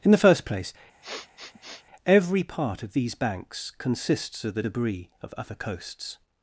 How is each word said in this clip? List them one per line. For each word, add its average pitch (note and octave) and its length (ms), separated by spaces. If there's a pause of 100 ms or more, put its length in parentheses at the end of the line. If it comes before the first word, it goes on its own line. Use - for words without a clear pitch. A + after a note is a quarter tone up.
In G3 60
the G#3 80
first - 280
place, F#2+ 280 (1300)
every F#3 380
part A#2 400
of G#2 100
these A#2+ 220
banks - 560
consists - 720
of G#2 120
the G#2+ 80
debris G#2+ 520 (120)
of - 140
other - 200
coasts. - 640 (240)